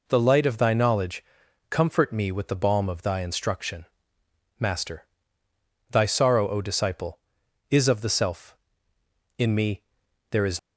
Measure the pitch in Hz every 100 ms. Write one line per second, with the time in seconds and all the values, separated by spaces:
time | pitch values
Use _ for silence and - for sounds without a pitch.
0 | _ 123 120 143 143 110 117 113 120 107
1 | 92 - _ _ _ _ _ - 165 -
2 | 147 107 98 92 95 95 101 104 98 87
3 | 101 95 90 - - 92 - 85 82 _
4 | _ _ _ _ _ _ 107 90 - 82
5 | _ _ _ _ _ _ _ _ _ 120
6 | 107 - 131 120 101 104 98 - 101 90
7 | 87 - _ _ _ _ _ 143 131 113
8 | 110 - 107 104 - _ _ _ _ _
9 | _ _ _ - 117 107 107 98 _ _
10 | _ _ _ 107 101 87 _